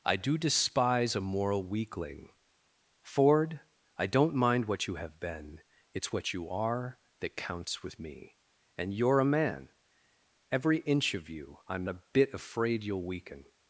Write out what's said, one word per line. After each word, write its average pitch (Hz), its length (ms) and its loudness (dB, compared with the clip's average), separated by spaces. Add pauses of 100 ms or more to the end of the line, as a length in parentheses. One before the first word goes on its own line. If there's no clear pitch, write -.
I 92 120 2
do 131 220 0
despise 123 760 2
a 101 60 0
moral 98 420 0
weakling, 92 680 -6 (720)
Ford. 151 560 4 (400)
I 95 80 2
don't 143 260 4
mind 123 320 4
what 104 220 -2
you 95 80 -4
have 80 240 -10
been; 78 420 -8 (320)
it's - 180 -6
what 98 220 -4
you 85 160 -6
are, 117 480 -2 (220)
that - 180 -6
counts - 460 -6
with - 160 -10
me. - 380 -12 (380)
And 95 200 -4
you're 123 240 4
a 135 60 4
man, 135 440 0 (840)
every 156 340 2
inch 143 300 2
of 80 140 -8
you. 76 380 -12
I'm 92 220 -4
a 90 140 -8 (100)
bit 135 220 4
afraid 117 500 -2
you'll 98 180 -4
weaken. 87 420 -8 (240)